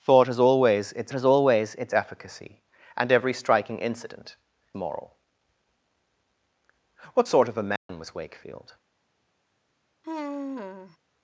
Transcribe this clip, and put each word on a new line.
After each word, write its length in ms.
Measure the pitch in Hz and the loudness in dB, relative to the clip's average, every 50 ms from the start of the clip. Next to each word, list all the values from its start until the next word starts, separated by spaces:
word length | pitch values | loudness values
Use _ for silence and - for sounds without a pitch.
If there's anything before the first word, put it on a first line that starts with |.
| _ | _
Thought 240 | - 135 127 127 | 6 6 6 6
has 120 | 135 120 120 | 4 2 4
always 540 | 123 127 131 131 127 117 104 101 101 - - | 4 4 4 4 4 4 4 2 -2 -6 -10
its 200 | 117 113 - 139 | -12 -12 -8 -8
has 120 | 131 123 | 0 2
always 500 | 131 135 143 139 135 120 107 110 107 - | 4 4 6 4 4 4 2 0 -4 -8
its 180 | - 127 - - | -12 -8 -2 -2
efficacy 680 | 107 101 - - _ - 101 - - - - 104 _ _ _ _ _ _ - - | -2 -2 -2 -18 _ -20 -20 -20 -20 -20 -20 -20 _ _ _ _ _ _ -18 -8
and 140 | - 120 123 | -6 2 2
every 220 | 127 120 127 131 120 | 2 2 4 0 -6
striking 440 | - - - 117 104 104 - 113 | -4 0 2 2 2 2 -4 -10
incident 580 | - 95 120 117 - - - - - - - - _ _ _ _ _ _ _ - | -6 -6 -6 -6 -8 -12 -16 -16 -18 -18 -20 -20 _ _ _ _ _ _ _ -12
moral. 400 | 98 92 80 71 - - - _ _ _ _ _ _ _ _ _ _ _ _ _ _ _ _ _ _ _ _ _ _ _ _ _ _ _ _ _ _ _ _ _ _ _ _ _ _ - - _ | -10 -8 -8 -8 -10 -14 -16 _ _ _ _ _ _ _ _ _ _ _ _ _ _ _ _ _ _ _ _ _ _ _ _ _ _ _ _ _ _ _ _ _ _ _ _ _ _ -20 -2 _
What 140 | 254 240 | 0 0
sort 220 | - - 139 120 117 | 4 4 2 2 2
of 80 | 107 | -2
a 60 | 113 | -6
man 360 | 101 101 101 104 _ - 90 80 | -4 -4 -4 -6 _ -12 -16 -16
was 160 | 80 - _ | -16 -14 _
Wakefield? 600 | - 80 78 - - _ - - - - - - _ _ _ _ _ _ _ _ _ _ _ _ _ _ _ _ _ _ _ _ _ _ _ _ _ _ 320 320 311 294 285 285 285 277 269 269 247 202 190 190 190 185 190 160 _ _ _ _ _ | -12 -12 -12 -16 -20 _ -20 -20 -20 -20 -20 -20 _ _ _ _ _ _ _ _ _ _ _ _ _ _ _ _ _ _ _ _ _ _ _ _ _ _ -12 -12 -10 -10 -10 -10 -10 -10 -12 -12 -12 -14 -14 -16 -18 -20 -20 _ _ _ _ _ _